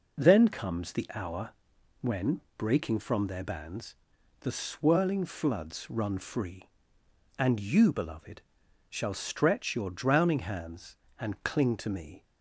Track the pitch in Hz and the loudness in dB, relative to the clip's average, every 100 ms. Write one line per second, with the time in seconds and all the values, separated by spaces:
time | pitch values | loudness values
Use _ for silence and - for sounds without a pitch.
0 | _ - 139 208 233 - 98 85 87 - | _ 4 8 8 8 4 -4 -4 -4 -6
1 | - 113 87 87 113 _ _ _ _ _ | -6 -8 -6 -6 -8 _ _ _ _ _
2 | 123 98 104 185 _ - 107 139 - 110 | -4 -2 -2 -2 _ -6 0 0 0 -4
3 | - 113 101 92 95 82 78 101 - - | 0 -2 -2 -4 -6 -8 -8 -10 -12 -20
4 | _ _ _ _ 127 - - - 160 170 | _ _ _ _ -8 -6 -10 0 2 4
5 | 190 196 175 - 151 101 80 - - 113 | 2 -2 -4 -2 -2 -2 -6 -12 -6 -2
6 | 104 95 - 123 92 92 - _ _ _ | -2 -2 -4 -6 -6 -8 -20 _ _ _
7 | _ _ _ - 127 113 101 170 220 - | _ _ _ -2 0 2 2 6 6 4
8 | 80 80 - - _ _ _ _ _ - | -6 -8 -14 -18 _ _ _ _ _ -6
9 | 107 95 - - 151 214 - 123 95 90 | -4 -4 -8 2 2 2 -2 -4 -4 -2
10 | 131 147 175 147 90 95 82 85 - - | 4 4 4 0 -2 -6 -8 -12 -16 -20
11 | _ - 110 98 - 156 127 107 107 98 | _ -8 -6 -4 -2 2 2 2 -4 -6
12 | 76 90 _ _ | -8 -16 _ _